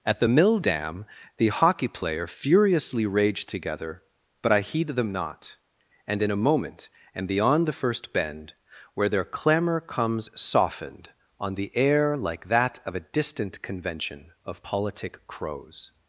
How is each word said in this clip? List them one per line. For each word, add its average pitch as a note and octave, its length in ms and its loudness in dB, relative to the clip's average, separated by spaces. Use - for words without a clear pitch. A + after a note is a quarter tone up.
At A2 140 0
the B2+ 80 4
mill F3+ 340 6
dam E2+ 480 -2
the A2 100 4
hockey D3+ 400 2
player E2 400 -4
furiously D#3 800 2
rage G#2 400 2
together, D#2+ 580 -8
but A2+ 100 4
I G2+ 100 6
heed D#3+ 280 -2
them A#2 220 0
not, E2+ 460 -8
and G2+ 160 -2
in G#2 80 2
a G2+ 60 0
moment G2+ 540 0
am F#2+ 100 -4
beyond A#2+ 420 2
the D3+ 60 -4
first - 400 -4
bend, D#2 400 -4
where G2+ 160 0
their F#2+ 160 2
clamor E3 540 2
comes A2+ 500 -2
softened E2+ 720 -2
on G2 160 -4
the G2 200 -6
air D3 400 2
like F2+ 320 -6
that A#2+ 380 0
of F2+ 100 -6
a F2+ 40 -2
distant - 600 -4
convention E2 680 -8
of - 180 -10
politic - 680 -4
crows. D2+ 640 -10